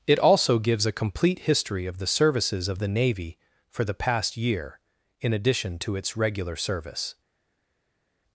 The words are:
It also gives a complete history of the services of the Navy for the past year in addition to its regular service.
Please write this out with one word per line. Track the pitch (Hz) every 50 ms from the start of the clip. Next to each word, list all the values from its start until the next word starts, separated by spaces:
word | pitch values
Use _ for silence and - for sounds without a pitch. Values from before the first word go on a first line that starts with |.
| _
It | - 147 -
also | - 156 196 - - - 123 113
gives | 107 120 117 110 104
a | 110
complete | - - 113 104 - - - 175 185 -
history | - - 147 - - - 104 92 90
of | 92 90 92
the | 95
services | - - - 151 156 139 120 - - 107 92 90
of | 98 95 92
the | 104
Navy | 101 101 113 127 127 110 95 87 82 - _ _ _ _ _ _ _
for | - - 117
the | 98 98
past | _ - 127 120 113 101 - -
year | 113 113 123 110 87 73 67 - _ _ _ _ _ _ _ _ _
in | - 120 113
addition | 104 104 131 123 - - 98 87 85
to | - - 101
its | 95 95 - -
regular | 110 110 110 104 98 90 85 82
service. | - - - 98 85 78 82 - - - - - _ _ _ _ _ _ _ _ _ _ _ _ _ _ _ _ _ _ _ _ _ _ _